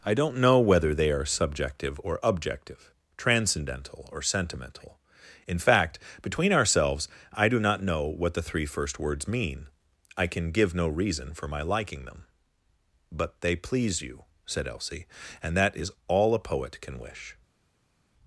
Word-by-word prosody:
I 105 Hz, +1 st, +1 dB
don't 145 Hz, -2 st, 0 dB
know 125 Hz, 0 st, +7 dB
whether 85 Hz, -9 st, +5 dB
they 75 Hz, +1 st, +3 dB
are 70 Hz, -1 st, -1 dB
subjective 70 Hz, -2 st, -2 dB
or -, -, -5 dB
objective 85 Hz, -4 st, -3 dB, 0.2 s
transcendental 80 Hz, -, 0 dB
or -, -, -9 dB
sentimental. -, -, -4 dB, 0.5 s
In 90 Hz, -1 st, -3 dB
fact, 85 Hz, -, +5 dB, 0.2 s
between -, -, +1 dB
ourselves, 70 Hz, +2 st, +4 dB, 0.2 s
I 105 Hz, 0 st, +4 dB
do 120 Hz, +1 st, +2 dB
not 105 Hz, -2 st, +2 dB
know 80 Hz, -6 st, -1 dB
what 85 Hz, +2 st, -3 dB
the 85 Hz, -, -2 dB
three 80 Hz, -2 st, -3 dB
first 70 Hz, -1 st, -5 dB
words 75 Hz, -1 st, -4 dB
mean. 80 Hz, -, -4 dB, 0.5 s
I 90 Hz, -, +3 dB
can 85 Hz, -1 st, -4 dB
give 95 Hz, 0 st, +2 dB
no 85 Hz, -2 st, 0 dB
reason 80 Hz, -4 st, -2 dB
for 80 Hz, -2 st, -10 dB
my 75 Hz, 0 st, -5 dB
liking 90 Hz, -6 st, -3 dB
them." -, -, -18 dB, 0.8 s
"But -, -, -6 dB
they 85 Hz, 0 st, +1 dB
please 110 Hz, -2 st, -1 dB
you," -, -, -14 dB, 0.2 s
said -, -, -4 dB
Elsie; -, -, -9 dB, 0.4 s
"and 85 Hz, -, -4 dB
that 95 Hz, +1 st, +4 dB
is -, -, -6 dB, 0.2 s
all 105 Hz, +5 st, +4 dB
a -, -, +2 dB
poet 65 Hz, -, -6 dB
can 65 Hz, -, -12 dB
wish." -, -, -14 dB
85 Hz, 160 wpm, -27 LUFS, 75-105 Hz, 0.8 s, know